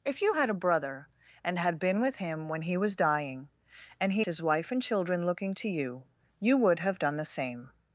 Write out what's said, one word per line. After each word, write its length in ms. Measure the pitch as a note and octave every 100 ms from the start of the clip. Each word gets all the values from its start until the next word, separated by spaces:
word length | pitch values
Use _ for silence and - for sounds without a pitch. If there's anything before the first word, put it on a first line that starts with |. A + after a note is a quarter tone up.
If 200 | - C4+
you 100 | G4+
had 180 | D#4 B3+
a 40 |
brother, 560 | F#3+ F3+ E3 C#3 C3+ D3+ _ - -
and 160 | E3+ F3
had 180 | F3 E3
been 220 | F#3 G3
with 160 | B3+ C4
him 320 | E3+ D#3+ D#3
when 140 | D#3+
he 160 | E3 F3+
was 180 | G#3 G3
dying, 540 | E3 D3+ C#3+ C3 C#3+ _ _ - - -
and 140 | G3
he 120 | G3
his 160 | G#3+ D#3+
wife 300 | E3 D#3 E3
and 100 | B3+
children 460 | - G#3 F3 F3+ F3
looking 260 | F3 G3
to 140 | F#3+ G#3+
you, 360 | E3+ C3 B2 C3 _ _ _
you 180 | G#3+ C4+
would 220 | G#3 E3
have 200 | F#3 F#3+
done 180 | D3 D3
the 100 | D3+
same." 420 | - C3 A#2+ C3 _ _